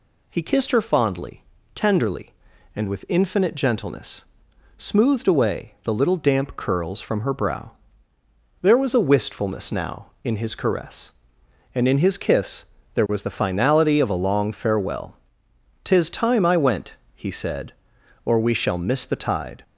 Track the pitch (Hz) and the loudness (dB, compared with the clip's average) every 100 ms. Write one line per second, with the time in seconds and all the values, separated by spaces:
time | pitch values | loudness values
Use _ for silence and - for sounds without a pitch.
0 | _ _ _ - 160 269 - 240 - 143 | _ _ _ -6 0 -2 2 0 2 2
1 | 110 87 62 - _ _ _ - 208 190 | 2 -2 -10 -14 _ _ _ -2 2 2
2 | 113 82 - _ _ _ _ - 104 98 | 0 -4 -10 _ _ _ _ -6 -4 -4
3 | - 175 190 202 185 139 131 113 98 58 | -2 0 0 0 -2 0 -2 -2 -6 -10
4 | - - _ _ _ _ _ - - 202 | -12 -14 _ _ _ _ _ -12 0 4
5 | 254 262 - 160 110 85 - _ - 107 | 4 2 2 2 2 0 -8 _ -4 0
6 | 147 180 143 135 135 - - 90 85 92 | 0 2 2 2 -2 -6 -2 -2 -2 -8
7 | - 107 120 135 101 64 - _ _ _ | -4 -4 -4 -2 -2 -4 -10 _ _ _
8 | _ _ _ _ _ _ 180 247 269 254 | _ _ _ _ _ _ 4 4 4 2
9 | 143 135 - - 101 73 - 98 82 - | 4 4 2 -4 -4 -4 -4 -4 -4 -8
10 | - _ 127 107 113 - 120 92 - - | -16 _ -6 -4 -4 -4 -4 -4 -8 -12
11 | - _ _ _ _ _ _ 127 127 139 | -14 _ _ _ _ _ _ 0 2 4
12 | 180 190 - 131 - - - - _ - | 2 0 2 2 2 -8 -12 -20 _ -2
13 | 104 104 107 - 95 92 127 156 156 147 | 0 0 -4 -2 -2 2 4 4 4 2
14 | 117 - 95 104 104 107 117 110 92 62 | 2 0 0 0 -2 -2 0 0 -2 -6
15 | - - _ _ _ _ _ _ - 185 | -8 -16 _ _ _ _ _ _ 2 2
16 | 160 - 170 247 175 175 135 95 - - | 2 -2 0 2 2 4 2 0 -6 -20
17 | _ _ 98 - 90 71 67 _ _ _ | _ _ -6 -4 -4 -6 -8 _ _ _
18 | _ _ - 113 113 113 - 90 90 131 | _ _ 0 2 2 0 -2 -2 -2 -2
19 | - - - 85 67 58 _ | -2 -4 -2 -4 -4 -14 _